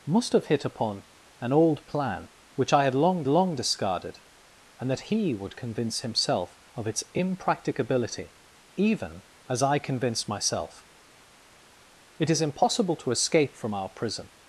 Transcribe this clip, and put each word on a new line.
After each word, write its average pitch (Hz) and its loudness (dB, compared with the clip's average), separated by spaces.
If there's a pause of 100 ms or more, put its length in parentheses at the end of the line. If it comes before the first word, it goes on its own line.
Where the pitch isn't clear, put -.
must 202 2
have 208 4
hit 147 2
upon 107 -4 (360)
an 123 0
old 156 4
plan, 120 -4 (260)
which 135 2
I 143 6
had 131 2
long 170 2
long 170 2
discarded, 95 -4 (580)
and 127 -4
that - -4
he 208 0
would 98 -8
convince 117 -4
himself 110 -2 (200)
of 110 -4
its - -4 (100)
impracticability 139 -2 (420)
even 98 -2 (260)
as 123 0
I 147 2
convinced 127 -2
myself. 101 -4 (1300)
It 156 2
is 156 4
impossible 175 2
to - -4
escape 139 2
from 107 -6
our 95 -4
prison. 104 -8 (180)